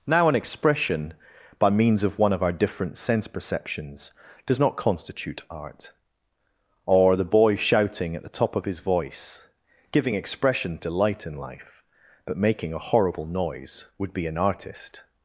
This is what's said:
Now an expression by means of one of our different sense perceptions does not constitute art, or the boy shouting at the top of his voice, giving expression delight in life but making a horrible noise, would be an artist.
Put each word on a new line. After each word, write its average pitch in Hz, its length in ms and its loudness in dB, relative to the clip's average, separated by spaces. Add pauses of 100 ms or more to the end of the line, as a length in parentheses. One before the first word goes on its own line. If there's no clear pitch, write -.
Now 165 200 4
an 147 80 4
expression 95 760 0 (460)
by 101 100 6
means 107 340 4
of 98 160 -2
one 104 140 4
of 87 80 -2
our 87 100 2
different 90 460 -2
sense 113 300 0
perceptions - 840 -4 (340)
does 123 140 0
not 143 160 2
constitute - 760 -4
art, 73 420 -14 (920)
or 95 300 6
the 92 100 0
boy 107 300 6
shouting 101 600 0
at - 80 -10
the - 60 -14
top - 260 -2
of 101 100 -2
his 92 140 -4
voice, - 680 -2 (440)
giving 127 240 0
expression 95 640 -2
delight 95 480 -2
in 78 100 -8
life - 480 -16 (480)
but 73 60 -4
making 98 360 0
a 80 60 -6
horrible 87 480 0
noise, 80 600 -6 (100)
would 98 140 -6
be 85 140 -4
an 80 100 -4
artist. - 680 -4 (220)